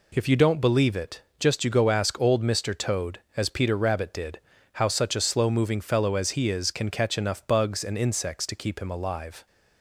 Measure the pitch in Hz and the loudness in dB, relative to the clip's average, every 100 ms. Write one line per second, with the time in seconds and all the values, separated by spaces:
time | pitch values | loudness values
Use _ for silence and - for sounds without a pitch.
0 | _ - 123 131 151 160 123 123 135 98 | _ -4 2 4 4 4 2 4 2 0
1 | 82 - _ _ 151 - 127 120 110 107 | -8 -14 _ _ 0 2 2 4 4 2
2 | 101 - 123 127 113 110 - 101 - 98 | 0 2 2 4 2 0 -2 -6 -2 -2
3 | 87 90 _ - 101 - 120 104 110 104 | -4 -8 _ -4 -4 0 0 2 2 0
4 | 90 - 80 - _ _ _ - 113 - | -2 -6 -8 -10 _ _ _ -2 0 0
5 | 117 107 - 123 117 113 107 107 - 113 | -2 0 0 2 2 2 0 -2 0 0
6 | 107 98 92 - 120 92 90 - 110 - | 2 0 -2 -2 -2 -2 -4 -4 -4 -2
7 | 110 - 101 95 - 113 107 104 101 101 | -2 -2 -4 -4 0 2 2 -4 -6 -2
8 | 120 110 90 80 - - 110 - 92 90 | -2 -2 -6 -6 -8 -6 -8 -6 -8 -6
9 | 92 85 82 - _ _ _ _ | -6 -6 -10 -16 _ _ _ _